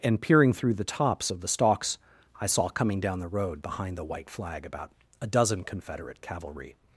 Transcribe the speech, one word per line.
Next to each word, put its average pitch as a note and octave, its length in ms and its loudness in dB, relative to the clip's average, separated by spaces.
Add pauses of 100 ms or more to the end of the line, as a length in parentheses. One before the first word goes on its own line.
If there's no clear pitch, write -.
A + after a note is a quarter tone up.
And A2+ 180 2
peering D3 320 8
through A#2+ 220 2
the G2+ 80 -4
tops - 480 0
of F2+ 120 -6
the F2+ 60 -6
stalks - 500 2 (420)
I G#2 60 -4
saw - 240 2
coming G2+ 320 0
down F#2 180 -2
the F2+ 80 -6
road F2+ 340 -4
behind F#2 360 -6
the E2 60 -8
white D2+ 260 -10
flag E2 340 -8
about D2 280 -12 (280)
a A2+ 60 -8
dozen G#2+ 400 2
Confederate - 580 -10
cavalry! D2+ 560 -12 (200)